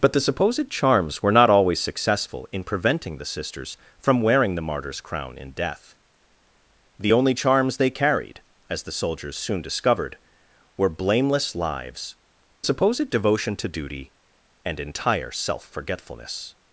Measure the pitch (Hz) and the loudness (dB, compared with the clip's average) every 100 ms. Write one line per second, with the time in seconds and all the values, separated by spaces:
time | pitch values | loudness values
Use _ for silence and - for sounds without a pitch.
0 | 135 143 143 131 202 247 269 - 135 113 | 4 4 0 2 2 2 -4 0 2 4
1 | 78 - 101 113 120 101 92 85 - - | 2 0 4 6 8 8 6 2 -4 -2
2 | - 104 - 65 - 98 - 98 107 165 | 0 0 -2 -10 -8 -8 -4 -2 0 -2
3 | - 73 71 - 78 - 65 - - _ | -6 -10 -10 -8 -8 -10 -12 -14 -20 _
4 | - 127 110 135 113 87 80 73 69 67 | 2 4 4 4 2 0 -4 -6 -6 -12
5 | - 78 67 64 69 65 85 71 - _ | -8 -8 -8 -12 -14 -6 -6 -6 -18 _
6 | _ _ _ _ _ _ _ _ _ - | _ _ _ _ _ _ _ _ _ -4
7 | 104 113 131 123 135 135 131 - 131 - | 2 4 4 2 2 2 2 0 0 2
8 | 143 117 52 - _ _ _ 85 - - | 0 0 -6 -18 _ _ _ -8 -8 -4
9 | 90 80 73 - - 95 76 - 127 110 | -4 -4 -8 -8 -4 -4 -4 -2 0 0
10 | 71 - _ _ _ _ _ - 95 80 | -2 -10 _ _ _ _ _ -2 -2 0
11 | 95 113 139 139 - 87 82 69 64 69 | 2 2 2 0 -2 -4 -4 -4 -10 -12
12 | - - _ _ _ _ - 131 196 240 | -16 -16 _ _ _ _ -4 2 2 2
13 | 311 120 104 107 - 101 98 80 71 69 | -2 2 2 2 0 -4 -6 -6 -8 -10
14 | - _ _ _ _ _ 90 73 73 - | -14 _ _ _ _ _ -8 -6 -8 -4
15 | 123 101 64 - - 71 - - 71 92 | 0 0 -4 -8 -6 -6 -8 -10 -8 -8
16 | - 60 57 - - _ _ | -10 -16 -14 -14 -14 _ _